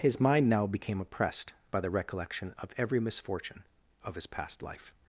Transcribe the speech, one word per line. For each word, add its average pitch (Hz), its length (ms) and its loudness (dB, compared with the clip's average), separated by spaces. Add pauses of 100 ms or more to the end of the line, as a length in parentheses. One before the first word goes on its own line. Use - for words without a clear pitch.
His 139 180 4
mind 135 300 6
now 107 160 6
became 101 340 -2
oppressed - 540 -4 (160)
by 101 100 0
the 90 120 -2
recollection 92 640 -4
of - 180 -12
every 123 240 0
misfortune - 600 -4 (420)
of 92 120 -8
his 82 100 -6
past - 380 -8
life. - 280 -14 (180)